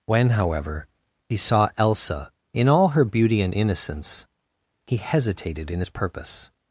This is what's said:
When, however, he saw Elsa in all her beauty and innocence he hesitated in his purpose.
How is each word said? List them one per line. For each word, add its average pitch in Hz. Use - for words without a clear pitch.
When, 120
however, 78
he 113
saw 107
Elsa 107
in 123
all 175
her 143
beauty 113
and 92
innocence 95
he 123
hesitated 92
in 87
his 90
purpose. -